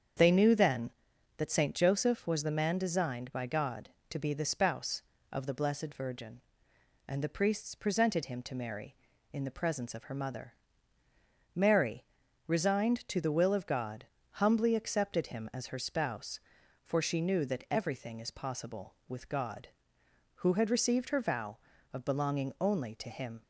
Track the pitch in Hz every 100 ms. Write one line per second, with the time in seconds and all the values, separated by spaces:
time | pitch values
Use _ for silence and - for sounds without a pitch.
0 | _ - 170 185 220 214 180 120 117 _
1 | _ _ _ - 156 - 147 - 175 196
2 | 240 240 - 160 151 151 156 180 185 175
3 | 160 120 127 131 123 156 139 117 - _
4 | _ 151 147 143 147 - 190 127 - -
5 | _ _ _ 135 135 131 147 143 147 -
6 | 131 123 110 120 _ _ _ _ _ _
7 | - 139 147 - 202 208 - - 214 190
8 | 226 175 - 123 - 127 117 104 110 _
9 | _ _ _ 143 135 - 170 143 120 117
10 | - 139 135 123 117 _ _ _ _ _
11 | _ _ _ _ _ 175 202 208 123 -
12 | _ _ _ _ - 165 185 196 220 240
13 | - 185 156 151 185 202 - 131 110 110
14 | - _ _ - 208 226 233 220 220 214
15 | 202 175 - 117 110 127 - 131 - 165
16 | 143 104 - - _ _ _ _ _ 165
17 | - 165 175 190 135 127 - 214 175 127
18 | 120 113 113 - 135 123 - 110 92 _
19 | _ 127 - 143 120 107 - _ _ _
20 | _ _ _ _ 180 180 220 233 - 240
21 | 247 285 233 123 107 110 _ _ _ 131
22 | 127 135 143 143 135 - 190 196 120 113
23 | - - 123 113